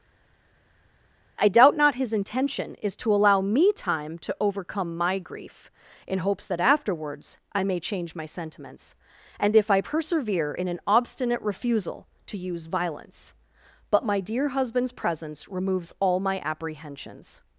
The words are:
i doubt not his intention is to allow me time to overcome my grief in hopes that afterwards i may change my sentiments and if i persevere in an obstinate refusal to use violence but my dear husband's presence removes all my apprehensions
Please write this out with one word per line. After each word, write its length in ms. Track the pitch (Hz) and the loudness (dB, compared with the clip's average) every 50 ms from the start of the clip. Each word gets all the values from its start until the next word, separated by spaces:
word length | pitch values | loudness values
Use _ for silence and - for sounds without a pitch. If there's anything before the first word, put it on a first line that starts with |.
| _ _ _ _ _ _ _ _ _ _ _ _ _ _ _ _ _ _ _ _ _ _ _ _ _ _ _ - | _ _ _ _ _ _ _ _ _ _ _ _ _ _ _ _ _ _ _ _ _ _ _ _ _ _ _ 2
i 100 | 202 214 | 2 6
doubt 280 | 175 233 240 294 311 | 8 8 8 8 8
not 180 | 294 294 294 240 | 6 2 2 4
his 180 | 247 262 214 220 | 2 -2 -2 0
intention 640 | 208 196 - - 247 277 269 - - 151 147 143 - | -2 -2 -2 -2 -2 -2 -2 -2 -4 -6 -6 -8 -6
is 140 | - 202 - | -4 -6 -4
to 160 | - - 226 208 | -2 0 2 4
allow 280 | 202 208 202 202 196 | 4 6 6 4 4
me 300 | 190 196 214 262 339 415 | 2 2 2 4 4 4
time 460 | 403 - - 190 165 151 151 151 165 170 | 2 0 -2 -2 -2 -2 -4 -6 -10 -8
to 160 | - - - _ | -6 -8 -2 _
overcome 560 | 214 202 185 196 175 - - 208 180 170 165 | 0 0 0 -2 -8 -6 -4 -4 -4 -2 -2
my 220 | 170 175 180 190 196 | -2 0 0 0 -2
grief 500 | 175 - - - - - - - - - _ _ - - - - - | -4 -8 -12 -12 -12 -16 -18 -20 -20 -20 _ _ -20 -20 -20 -20 -6
in 120 | - 190 190 | -4 -4 0
hopes 280 | 165 196 196 - - | 0 0 0 0 -2
that 160 | - 180 165 | -4 -2 2
afterwards 760 | 175 220 285 294 - - 180 156 156 147 143 143 - - - _ _ _ _ | 4 4 4 2 2 -4 -4 -2 -4 -8 -8 -6 -8 -8 -8 _ _ _ _
i 80 | 190 | -2
may 160 | 190 196 185 | 0 0 0
change 380 | 175 - - 208 185 175 165 - | -2 -2 -4 -4 -4 -4 -4 -6
my 100 | 165 156 | -8 -6
sentiments 680 | 156 - - 165 160 - - 143 131 135 - - - - _ _ _ _ - - - - | -6 -6 -6 -6 -8 -10 -12 -16 -14 -12 -10 -10 -10 -12 _ _ _ _ -20 -20 -20 -4
and 160 | - 214 208 208 | 0 0 6 6
if 160 | 220 208 - | 6 6 6
i 120 | 202 196 | 2 2
persevere 720 | 190 - - 320 320 - 339 320 254 208 196 175 151 147 | 2 0 -2 -2 0 0 0 0 0 0 0 0 0 0
in 160 | 143 - 180 | -2 -2 -2
an 140 | 180 175 - _ - | -2 -4 -4 _ 4
obstinate 520 | 208 240 247 - - - 262 240 240 - | 4 4 4 2 -4 -2 0 0 0 0
refusal 680 | - 208 196 - - 240 233 220 180 165 - - - _ _ _ _ | -2 -4 -4 -2 0 2 2 2 0 -2 -8 -8 -14 _ _ _ _
to 100 | - - | -10 -8
use 300 | 190 180 185 175 170 160 | -6 -4 -4 -4 -6 -6
violence 680 | 160 180 175 180 175 147 - - - - - - - - _ _ _ _ _ _ - _ _ _ _ | -4 -2 -2 0 -2 -4 -6 -12 -14 -14 -12 -12 -12 -14 _ _ _ _ _ _ -20 _ _ _ _
but 120 | - - 277 | 2 2 4
my 140 | 226 202 202 | 2 0 0
dear 300 | 180 196 220 247 285 285 | -2 -2 -2 -2 -2 0
husband's 420 | 254 269 262 233 220 254 254 247 | 0 -2 -2 0 0 -2 -2 -2
presence 560 | - - - 190 165 - 165 151 151 - - - | -4 -2 -2 -2 -2 -2 -6 -8 -8 -10 -10 -6
removes 440 | 196 185 190 196 190 185 170 - - _ | -4 -2 0 0 0 0 -2 -6 -4 _
all 180 | 196 185 180 185 | 0 2 2 2
my 240 | 196 190 190 190 - | 0 -2 -2 -2 -4
apprehensions 1000 | 151 156 _ 165 160 156 143 160 151 143 - - - 101 104 - - - - _ _ _ | -6 -6 _ -6 -8 -8 -8 -12 -12 -12 -12 -12 -14 -14 -10 -8 -10 -10 -10 _ _ _